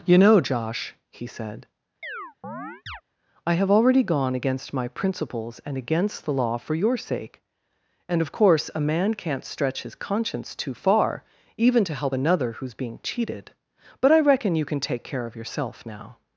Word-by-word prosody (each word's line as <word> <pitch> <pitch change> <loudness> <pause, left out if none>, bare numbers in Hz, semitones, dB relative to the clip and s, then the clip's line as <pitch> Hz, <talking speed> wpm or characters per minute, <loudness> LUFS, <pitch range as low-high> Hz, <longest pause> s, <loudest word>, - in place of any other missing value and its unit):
"You 180 -1 +7
know, 200 +1 +9
Josh," 120 -4 -3 0.2
he 120 - -10
said, 110 -3 -10 1.8
"I 170 - +2
have 195 +3 +1
already 255 +5 +6
gone 135 - 0
against 130 +1 -3
my 125 -3 -2
principles 125 - -4
and 140 -2 -5
against 160 - -1
the 150 - -1
law 120 -3 0
for 155 +6 -4
your 220 +10 +2
sake, - - -7 0.7
and 170 -2 +2
of 155 - -7
course 180 -8 +4
a 155 - -2
man 165 +8 +1
can't 155 -10 -5
stretch 135 -2 -3
his - - -11
conscience 225 +3 -4
too - - -5
far, - - +2 0.4
even 240 -2 +5
to 160 -5 -5
help 135 -1 -2
another 130 -2 +1
who's 125 -1 -9
being 120 -4 -7
cheated; 235 -2 -5 0.5
but 270 +3 +6
I 320 - +8
reckon 270 - +4
you 155 -2 0
can 145 0 -3
take 125 -3 -3
care 125 -3 -5
of 115 - -11
yourself 115 +1 -7
now." 115 +2 -13
150 Hz, 170 wpm, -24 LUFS, 125-195 Hz, 1.8 s, know